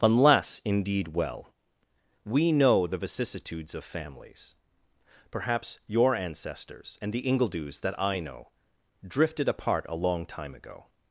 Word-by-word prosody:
Unless, 120 +6 +6
indeed 100 -3 0
well, - - -4 0.7
we 145 +10 +3
know 135 - +6
the - - -3
vicissitudes 80 -1 -4
of - - -8
families 75 -4 -11 0.8
perhaps 115 -1 -3
your 120 +4 +4
ancestors 85 -5 -8
and 105 +1 -4
the 120 - -3
Ingledews 110 - -1
that - - -3
I 95 -1 +1
know 75 -6 -11 0.6
drifted 155 - +1
apart - - -1
a 80 - -5
long 85 0 -1
time 75 -6 -10
ago." - - -17
100 Hz, 130 wpm, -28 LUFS, 85-125 Hz, 0.8 s, Unless